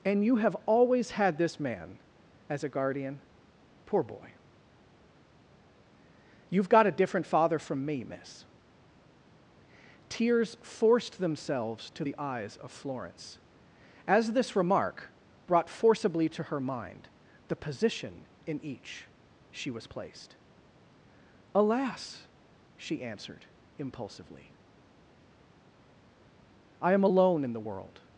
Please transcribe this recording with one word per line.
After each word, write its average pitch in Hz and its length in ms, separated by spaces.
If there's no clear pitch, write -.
"And 202 220
you 240 120
have 208 180
always 247 460
had 190 260
this 165 220
man 117 400
as 147 140
a 147 60
guardian? 135 520
Poor 185 180
boy!" - 300
"You've 185 200
got 220 180
a 185 40
different 180 360
father 165 320
from 139 260
me, 147 180
miss?" - 420
Tears 233 520
forced - 580
themselves 131 720
to - 120
the 143 180
eyes 127 400
of 135 140
Florence, 117 680
as 220 260
this 240 240
remark 175 560
brought 170 220
forcibly 180 600
to 165 140
her 147 160
mind 107 500
the 160 80
position 127 720
in 156 140
each - 500
she - 200
was 113 160
placed. - 520
"Alas!" 214 720
she - 260
answered, 104 440
impulsively, 113 760
"I 175 120
am 196 100
alone 185 400
in 123 120
the 110 140
world!" 95 340